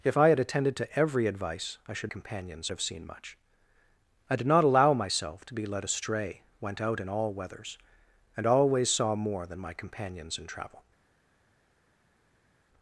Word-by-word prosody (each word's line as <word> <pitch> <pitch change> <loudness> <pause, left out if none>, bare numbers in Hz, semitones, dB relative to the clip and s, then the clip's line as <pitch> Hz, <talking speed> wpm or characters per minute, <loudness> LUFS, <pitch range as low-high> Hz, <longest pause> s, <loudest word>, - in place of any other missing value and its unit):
If 135 0 +1
I 150 +2 +9
had 155 -4 +6
attended 135 +1 +1
to 120 +4 -3
every 130 -7 +3
advice, 95 -4 -5
I - - -9
should - - -6
companions 90 -6 -8
have - - -8
seen - - -4
much. - - -15 0.9
I 130 - +2
did 125 0 -4
not 165 +3 +7
allow 140 +1 +8
myself 95 - -2
to 130 - -16
be 110 -2 -5
led 100 -1 -5
astray 105 +1 -3 0.2
went 100 0 -7
out 110 -1 -1
in 95 - -8
all 110 +2 -2
weathers, 95 -2 -10 0.6
and 110 +1 -2
always 130 0 +5
saw 110 - +3
more 105 -4 -4
than 85 +1 -13
my 95 - -10
companions 90 -5 -9
in - - -16
travel. - - -12
110 Hz, 170 wpm, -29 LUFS, 95-130 Hz, 0.9 s, I